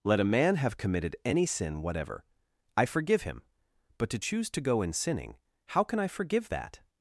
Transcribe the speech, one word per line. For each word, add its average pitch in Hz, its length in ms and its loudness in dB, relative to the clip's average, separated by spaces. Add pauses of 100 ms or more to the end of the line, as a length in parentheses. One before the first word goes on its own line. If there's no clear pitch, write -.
Let 104 160 4
a 101 40 4
man 131 320 4
have 135 220 -2
committed 87 460 0
any 165 220 2
sin 78 380 -4
whatever, 80 420 -4 (540)
I 120 80 6
forgive 175 380 0
him; 62 180 -8 (560)
but 117 140 0
to 113 80 -4
choose 214 340 -4
to 165 100 -4
go 123 220 2
in 85 100 -2
sinning 80 440 -4 (320)
how 196 140 0
can 220 160 -2
I 196 80 -2
forgive 208 420 -2
that? - 320 -8 (200)